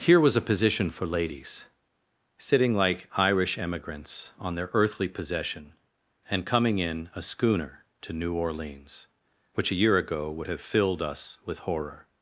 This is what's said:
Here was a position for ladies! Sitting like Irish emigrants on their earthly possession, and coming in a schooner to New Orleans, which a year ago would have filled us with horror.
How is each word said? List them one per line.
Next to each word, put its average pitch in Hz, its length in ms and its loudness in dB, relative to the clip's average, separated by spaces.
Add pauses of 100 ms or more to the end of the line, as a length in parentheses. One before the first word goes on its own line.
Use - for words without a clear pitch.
Here 175 180 8
was 147 160 6
a 117 60 4
position 104 480 2
for 90 160 -6
ladies! 82 600 -4 (720)
Sitting 127 380 2
like 92 420 2
Irish 95 440 2
emigrants 82 800 -8
on 90 160 -4
their 90 180 -4
earthly 104 340 2
possession, 78 680 -6 (540)
and 95 160 -2
coming 120 360 2
in 82 380 -4
a 87 40 -6
schooner 90 640 -2 (200)
to - 100 -10
New 85 200 -2
Orleans, 78 760 -6 (480)
which - 180 0
a - 20 0
year 101 220 4
ago 78 340 -2
would 78 160 -8
have 85 140 -6
filled 95 420 2
us - 420 -8
with - 220 -8
horror. 76 400 -6 (160)